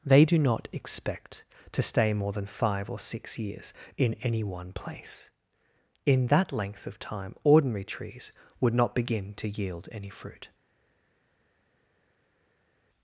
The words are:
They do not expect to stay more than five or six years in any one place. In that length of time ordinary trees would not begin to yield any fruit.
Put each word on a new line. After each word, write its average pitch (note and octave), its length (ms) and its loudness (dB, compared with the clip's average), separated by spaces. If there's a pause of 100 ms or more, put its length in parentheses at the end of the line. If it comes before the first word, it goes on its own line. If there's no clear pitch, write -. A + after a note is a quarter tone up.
They C#3 220 8
do D#3+ 140 4
not B2+ 320 0
expect - 720 -6 (300)
to - 100 0
stay A2 300 2
more G2+ 180 -2
than G2+ 160 -6
five G2+ 420 -2
or A2 80 -6
six - 400 -4
years - 340 -6 (260)
in A2 260 2
any A#2 200 0
one F2+ 300 -6
place. - 560 -12 (760)
In C3 220 4
that F3 240 2
length G#2 360 -6
of - 100 -10
time F#2+ 460 -8
ordinary C3+ 420 6
trees - 460 -10 (280)
would A#2 140 4
not A#2+ 220 2
begin G#2+ 400 -2
to - 140 -6
yield F#2+ 420 -6
any G2 180 -10
fruit. - 400 -14 (2500)